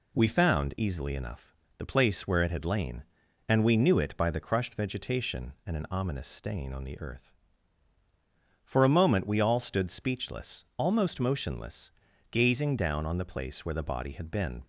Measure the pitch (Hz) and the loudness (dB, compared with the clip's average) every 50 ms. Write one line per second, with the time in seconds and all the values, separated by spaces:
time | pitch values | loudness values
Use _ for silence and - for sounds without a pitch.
0 | _ _ _ - 113 107 - - 180 170 110 76 69 71 - - 110 101 90 82 | _ _ _ 2 2 4 4 4 4 4 4 2 2 -2 -2 -2 -2 -2 0 -2
1 | 69 71 71 69 64 58 58 - - _ _ _ _ _ _ _ - - - 135 | -2 -2 -2 -4 -4 -6 -10 -12 -16 _ _ _ _ _ _ _ -12 0 2 4
2 | 131 110 - - - - 92 87 87 85 82 78 73 82 101 110 85 65 60 58 | 4 4 2 -2 -2 2 2 4 4 2 0 -2 -2 -2 -2 0 -2 -4 -6 -10
3 | - _ _ _ _ _ _ _ _ - 110 110 107 117 117 110 123 170 180 104 | -14 _ _ _ _ _ _ _ _ 2 4 4 6 4 4 4 4 4 4 4
4 | 73 71 - - 85 85 76 78 - - 113 117 123 - - - 104 95 - 101 | 2 0 0 0 0 0 0 -2 -2 0 -2 -2 -2 -4 -4 -4 -4 -4 -4 -8
5 | - - 127 127 117 - - 64 62 64 67 _ _ - 82 76 - - 92 95 | -4 -4 -4 -4 -2 -4 -6 -6 -8 -10 -12 _ _ -6 -4 -4 -4 -4 -4 -2
6 | 95 90 73 65 65 - - - - 107 107 87 67 65 67 67 67 65 71 - | -2 -2 -4 -6 -6 -8 -8 -8 -6 -6 -6 -6 -6 -6 -6 -8 -8 -8 -8 -8
7 | 80 67 62 65 _ - _ _ _ _ _ _ _ _ _ _ _ _ _ _ | -8 -10 -10 -12 _ -20 _ _ _ _ _ _ _ _ _ _ _ _ _ _
8 | _ _ _ _ _ _ _ _ _ _ _ _ _ _ - 135 131 131 147 170 | _ _ _ _ _ _ _ _ _ _ _ _ _ _ 4 4 6 6 6 6
9 | 190 170 113 95 92 104 104 107 107 110 120 123 - - - 98 - 90 - - | 6 6 4 2 2 0 0 2 4 2 2 0 -2 -2 -2 -2 -2 0 -4 -4
10 | _ 135 127 - - - 60 53 - - - - - _ _ - 135 175 214 226 | _ -4 -4 -4 -6 -10 -8 -10 -8 -10 -12 -12 -14 _ _ -2 0 0 2 2
11 | 202 - - - 120 123 139 135 - - 65 57 53 55 - - - - _ _ | 0 0 0 -2 0 0 0 -2 -4 -6 -6 -6 -8 -10 -10 -12 -12 -14 _ _
12 | _ _ _ _ _ _ - 117 123 123 123 123 147 147 139 - 95 78 73 76 | _ _ _ _ _ _ 0 2 4 4 2 2 0 0 0 0 0 0 0 0
13 | 78 78 85 90 92 - - - 65 65 - - - 82 76 80 73 - 69 62 | 0 0 0 -2 -2 -2 -4 -6 -6 -6 -8 -6 -6 -4 -4 -2 -2 -2 -4 -4
14 | 64 69 65 - 82 80 - 104 95 69 62 58 65 | -4 -8 -8 -8 -10 -4 -2 -2 -2 -2 -4 -6 -10